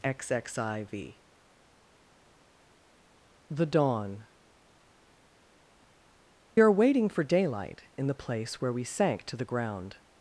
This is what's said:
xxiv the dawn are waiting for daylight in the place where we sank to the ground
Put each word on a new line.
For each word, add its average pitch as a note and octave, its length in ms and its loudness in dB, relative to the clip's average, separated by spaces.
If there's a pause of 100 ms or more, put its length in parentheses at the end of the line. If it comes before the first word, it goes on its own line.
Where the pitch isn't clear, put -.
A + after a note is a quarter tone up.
xxiv A2 1120 -6 (2250)
the D#3+ 160 0
dawn A#2 580 0 (2250)
are A3 120 8
waiting A3+ 360 4
for E3+ 160 0
daylight C#3+ 600 0 (140)
in C3+ 100 0
the C#3 60 0
place A2+ 460 -6
where B2+ 120 -2
we B2 120 -4
sank D3+ 400 0
to - 120 -10
the A#2+ 100 -6
ground G#2+ 520 -6 (240)